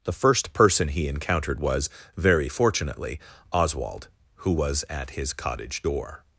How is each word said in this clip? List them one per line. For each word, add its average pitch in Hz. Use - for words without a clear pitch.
The -
first -
person 98
he 73
encountered 71
was, 71
very 80
fortunately, 71
Oswald, 76
who 95
was 73
at 71
his -
cottage -
door. 64